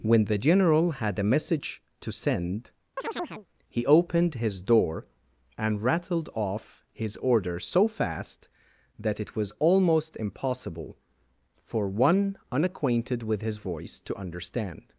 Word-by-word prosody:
When 110 -1 +5
the 105 0 0
general 170 - +5
had 105 -8 -3
a - - +1
message 145 - 0 0.2
to - - -6
send, 90 +7 -1 1.0
he 120 0 -2
opened 170 +2 +5
his 110 -6 -2
door 95 -6 +2 0.5
and 110 -1 -1
rattled 165 +6 0
off 105 -1 -5
his 110 -2 -5
order 100 -9 +1
so 190 - +3
fast 220 - -4 0.5
that 105 -1 -2
it 105 - -7
was 105 -1 -2
almost 165 -2 +4
impossible 110 - -4 0.7
for 105 -4 -2
one 170 - +3
unacquainted 125 -6 0
with 110 -2 -2
his 110 -1 -2
voice 90 -6 -6
to - - -6
understand. 90 +1 -6
115 Hz, 130 wpm, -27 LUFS, 105-160 Hz, 1.0 s, When